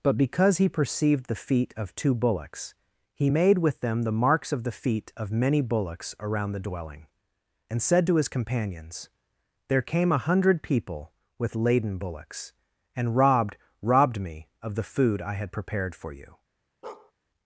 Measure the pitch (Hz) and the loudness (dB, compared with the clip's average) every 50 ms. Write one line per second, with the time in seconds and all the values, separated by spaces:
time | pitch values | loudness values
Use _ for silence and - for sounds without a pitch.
0 | - 147 117 113 139 127 - - 185 202 185 - 190 185 - - 143 - - - | 2 2 2 2 0 0 2 2 4 4 4 4 2 2 2 0 -2 -2 0 0
1 | 151 147 147 135 127 - 113 - - - 139 123 123 _ - - 107 - _ - | 2 2 2 2 0 -6 -8 -8 -2 0 0 0 0 _ -4 -8 -8 -6 _ -2
2 | - 143 127 113 120 120 104 82 76 73 - - - - _ _ _ _ _ _ | 0 0 2 2 2 2 2 0 -4 -8 -12 -14 -14 -14 _ _ _ _ _ _
3 | _ _ _ _ 147 139 139 156 175 190 202 180 165 156 - _ - 117 113 117 | _ _ _ _ 0 2 2 4 4 4 4 4 4 0 0 _ -2 -2 0 0
4 | 117 113 107 110 120 131 156 156 - - 151 123 113 120 - - - 127 113 110 | 0 0 0 2 2 2 2 2 0 -4 -6 -4 -4 -6 -8 -4 -2 -2 -2 -2
5 | - - _ - 110 95 110 113 123 135 151 147 131 110 120 110 98 85 85 - | -4 -8 _ -8 -6 -2 0 0 2 2 2 0 0 0 -2 -2 -2 -4 -6 -10
6 | - - - - 107 104 107 104 104 101 101 101 98 104 90 87 82 78 71 76 | -12 -14 -12 -8 -4 -4 -2 -2 -2 -4 -4 -6 -6 -6 -6 -6 -8 -10 -12 -16
7 | 80 _ _ _ _ _ _ _ _ _ _ _ _ _ 117 120 - - 170 180 | -20 _ _ _ _ _ _ _ _ _ _ _ _ _ -4 -4 0 2 2 4
8 | 170 175 175 160 143 - - 131 113 - 127 120 107 101 90 82 80 82 - - | 4 4 2 2 2 0 -2 -4 -2 -2 -2 -2 -2 -4 -6 -10 -12 -14 -16 -16
9 | - _ _ _ _ _ _ _ _ _ _ _ _ - 135 131 120 - - 170 | -18 _ _ _ _ _ _ _ _ _ _ _ _ 0 0 0 0 0 -2 0
10 | 180 180 160 131 - 156 180 190 180 190 185 160 - - 147 120 - - 85 76 | 2 2 0 0 0 0 0 4 4 2 2 2 0 0 0 0 0 -4 -10 -10
11 | 76 - _ _ _ _ _ _ 120 110 - 113 113 120 123 123 107 107 98 90 | -12 -16 _ _ _ _ _ _ -6 -4 -2 0 2 2 2 2 2 -2 -6 -6
12 | 98 90 80 76 - _ - - - - _ _ _ _ _ _ _ _ _ 127 | -6 -8 -10 -12 -14 _ -16 -16 -16 -16 _ _ _ _ _ _ _ _ _ -4
13 | 120 117 113 127 135 139 131 120 110 101 - _ _ _ _ _ - 110 123 135 | -4 0 2 4 4 4 4 4 2 -2 -6 _ _ _ _ _ 0 2 4 4
14 | 147 135 110 107 95 85 78 78 78 _ _ _ - 117 104 110 101 - - 139 | 4 4 0 -4 -6 -6 -8 -12 -16 _ _ _ -10 -6 -6 -6 -6 -4 0 2
15 | 135 117 104 98 87 95 104 98 104 92 - 110 95 - 107 101 95 92 82 - | 2 2 2 0 -4 -6 -6 -6 -6 -6 -8 -10 -8 -6 -4 -4 -4 -4 -6 -10
16 | - 80 71 67 - - - _ _ _ _ _ _ _ _ _ - - - - | -12 -12 -12 -12 -18 -20 -20 _ _ _ _ _ _ _ _ _ -18 -18 -18 -18
17 | _ _ _ _ _ _ _ _ _ | _ _ _ _ _ _ _ _ _